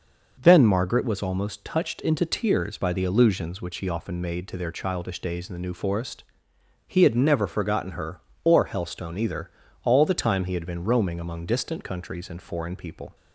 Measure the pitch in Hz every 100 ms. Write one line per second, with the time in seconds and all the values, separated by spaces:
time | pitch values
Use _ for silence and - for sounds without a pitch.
0 | _ _ _ - 160 180 113 92 90 120
1 | 123 101 95 92 104 - - 160 175 -
2 | 160 156 165 - 226 117 85 - 90 90
3 | 92 104 117 95 82 90 87 - 95 85
4 | - 87 87 87 92 90 85 - 95 92
5 | 87 87 90 87 87 87 90 90 98 101
6 | 131 - _ _ _ _ _ _ _ 185
7 | 165 113 147 135 101 - 101 104 90 85
8 | 80 85 _ _ 165 165 95 101 85 -
9 | 85 85 110 78 - _ _ _ 120 131
10 | 151 180 120 95 90 90 85 87 90 123
11 | 95 85 85 82 85 120 - 160 - 90
12 | - 90 - 85 - 85 82 90 85 -
13 | 73 _ _